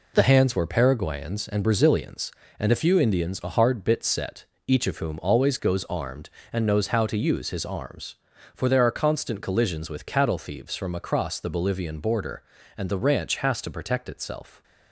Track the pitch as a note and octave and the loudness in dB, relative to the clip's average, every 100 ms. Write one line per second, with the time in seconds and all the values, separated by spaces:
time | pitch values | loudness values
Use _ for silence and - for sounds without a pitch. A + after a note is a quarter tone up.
0 | _ - - C3+ C3 F#2+ E2+ - B2+ B2+ | _ 2 6 6 6 2 0 4 4 4
1 | E2+ C#2+ C#2+ G2 - G#2 G#2 G2+ D3+ G2 | -2 -4 -6 -6 -4 0 2 4 4 4
2 | G#1 G1+ - _ - _ G#2+ A#2 E3 F#3 | -2 -10 -12 _ -20 _ 0 2 4 4
3 | A#2+ F#2 E2+ F#2 F2+ A2 A#2 A#2+ G2+ A2+ | 4 2 0 -4 -2 2 2 2 0 0
4 | - - C#2+ - - _ - C3 - E2+ | 0 -4 -4 -10 -20 _ 0 2 2 -4
5 | E2 D2+ F2+ A#2 C#3 B2+ G2+ F#2+ - F2 | -6 -4 2 4 2 0 0 0 -2 -6
6 | C2+ C2+ D2+ - - A#2+ G#2+ G#2 G#2 A#2 | -6 -10 -14 -18 -6 -2 2 2 2 0
7 | A2 G#2 D3+ D#2 - E2+ - F#2 C2 F2 | 0 0 0 -2 -4 -6 -6 -6 -8 -12
8 | - - _ _ - - B2+ C3 A#2+ - | -16 -18 _ _ -20 -4 2 4 4 2
9 | D3+ D#3 - G#2+ - G2 A2 D#2+ D#2 D2+ | 0 0 -4 -4 0 2 2 0 -6 -10
10 | - C#3 C3+ F2 - C#2 B1+ - F#2 F2 | -2 0 2 0 -4 -10 -10 -6 -4 -6
11 | - C#3+ F2+ - F2 E2+ F#2+ F#2+ E2 D#2 | -2 -2 -2 -6 -4 -2 0 -2 -4 -4
12 | A2 A2+ C#2 A#1 _ - - - F#2+ F#2+ | -2 -2 -4 -10 _ -20 -20 -8 -4 0
13 | B2+ B2 D#2 - C#3 B2+ - - - B2 | 2 0 -2 -4 -2 -4 -6 -10 -4 -4
14 | - C#2+ - B1+ - - _ _ _ | -4 -12 -10 -10 -12 -20 _ _ _